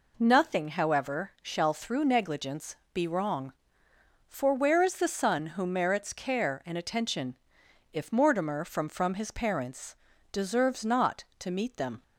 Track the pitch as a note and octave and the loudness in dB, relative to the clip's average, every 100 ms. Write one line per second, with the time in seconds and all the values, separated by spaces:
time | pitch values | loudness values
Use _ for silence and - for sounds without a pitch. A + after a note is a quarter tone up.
0 | _ - A#3 B3+ E4 F#3+ D3+ D3+ D#3+ D3 | _ 0 6 6 6 -2 -2 0 2 2
1 | C3+ D3 G3 _ - - D#3 D3+ - B3 | 0 -6 -6 _ -8 2 2 2 -4 0
2 | D4 B3 F3+ D3 C3+ D3+ - - _ F#3 | 4 2 2 -4 -4 -8 -10 -18 _ -4
3 | E3+ F3 G#3 D3+ C3+ _ _ _ _ _ | -2 -2 -2 -4 -6 _ _ _ _ _
4 | _ _ _ - C4+ C4+ C#4 E4 F#4 - | _ _ _ 0 0 4 4 6 4 2
5 | F4 - A#3 D#3 D#3 E3+ F3+ F#3 F3 G3+ | -2 0 0 0 -4 -4 -2 0 2 0
6 | - - - B3+ E3 C3+ - E3+ E3+ A#3 | -4 -10 -4 -2 0 -4 -6 -8 -4 -4
7 | A3+ - B2+ B2+ _ _ _ _ _ D#3 | -2 -4 -6 -8 _ _ _ _ _ -8
8 | - A3+ D4+ G#3+ D#3 D3 F3 - D3+ - | -2 4 4 4 0 -4 -4 -4 -4 -2
9 | F#3 F#3+ G#3+ - A#3 F3 B2+ - - - | -2 -2 -8 -4 -2 -2 -4 -10 -16 -18
10 | _ _ _ G3 G3 A#3 C4 B3+ A3 B3+ | _ _ _ -6 0 2 2 0 0 2
11 | E3 - - _ F#3 F3+ G#3 - B2+ A2 | 2 0 -18 _ -6 -4 -4 -4 -6 -6
12 | _ | _